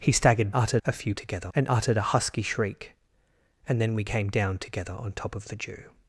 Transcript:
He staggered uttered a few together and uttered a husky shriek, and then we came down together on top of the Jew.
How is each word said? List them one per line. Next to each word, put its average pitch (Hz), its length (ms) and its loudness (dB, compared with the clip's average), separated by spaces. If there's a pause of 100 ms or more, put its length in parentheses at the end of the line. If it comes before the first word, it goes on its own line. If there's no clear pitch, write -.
He 147 100 4
staggered 113 400 4
uttered 117 320 2
a - 80 0
few 107 220 -4
together 95 380 -8
and 135 140 2
uttered 120 300 2
a 101 60 2 (100)
husky 117 300 0
shriek, - 520 -4 (720)
and 120 140 2
then 113 140 2
we 107 100 0
came 104 240 0
down 98 300 2
together - 340 -8
on 98 200 -8
top - 220 -8
of 101 140 -10
the 107 80 -8
Jew. - 280 -12 (240)